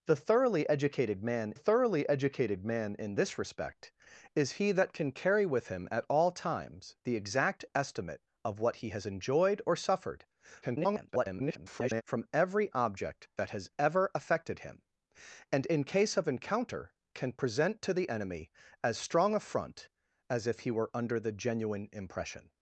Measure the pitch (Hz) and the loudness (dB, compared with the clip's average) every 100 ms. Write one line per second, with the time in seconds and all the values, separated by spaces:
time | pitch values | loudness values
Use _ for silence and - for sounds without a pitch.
0 | - 151 - 226 262 180 139 147 143 - | 2 0 4 4 6 2 2 2 2 2
1 | 113 95 113 120 107 - - 226 247 170 | 0 0 0 0 -2 -2 2 4 4 2
2 | 147 143 135 - 113 95 104 117 107 104 | 2 2 2 0 0 0 0 -2 -2 -4
3 | 104 101 170 - 101 - 73 - - _ | -4 0 0 -2 -6 -4 -8 -8 -20 _
4 | - - - - 135 - 202 185 185 - | -20 -20 -4 0 0 0 2 2 2 0
5 | 143 - 185 208 196 123 - 92 90 113 | -4 0 2 2 4 0 -2 -8 -4 -4
6 | - 143 180 175 175 120 65 87 - - | 2 4 4 0 -4 -4 -6 -14 -18 -10
7 | - 113 98 117 170 - - 139 139 - | -4 -2 0 0 0 -2 -4 -2 -2 -4
8 | 85 76 _ _ - 104 117 - 113 104 | -6 -10 _ _ -8 0 0 0 -6 -6
9 | 101 98 - 143 190 202 - 170 - 190 | -6 -6 0 4 4 2 0 0 2 0
10 | - - - _ - - - 120 185 208 | -2 -10 -16 _ -20 -8 -4 0 0 -2
11 | - 123 104 92 139 - 92 - 120 113 | -2 0 0 0 -4 -4 -14 -4 0 0
12 | - 120 - 143 185 202 208 127 117 95 | -2 -4 0 0 2 0 0 0 0 0
13 | 90 - - - 98 107 90 - 147 180 | -6 -8 -12 -6 -4 -4 -8 0 2 4
14 | 196 151 - 165 - - - - _ _ | 2 -2 0 0 0 -8 -10 -16 _ _
15 | _ - - - - 139 131 160 135 190 | _ -20 -20 -20 -2 0 2 0 2 2
16 | 208 - 156 123 - 214 240 82 - _ | 2 2 0 -2 -2 -2 -2 -6 -10 _
17 | _ - 131 - 127 110 170 214 - 180 | _ -6 -6 -2 0 2 0 0 -2 -2
18 | - 113 98 85 78 _ - - 120 110 | -2 -4 -4 -6 -10 _ -20 -2 -2 -2
19 | - 165 202 214 - 117 76 - - _ | 0 2 4 2 -2 -4 -4 -12 -20 _
20 | _ _ _ 123 110 110 127 110 110 120 | _ _ _ -2 0 -2 -2 -2 -2 -2
21 | 117 117 110 101 120 113 110 101 101 107 | -2 0 -2 -2 -2 0 -2 -4 -6 -10
22 | 92 92 85 - - _ _ | -8 -6 -6 -10 -18 _ _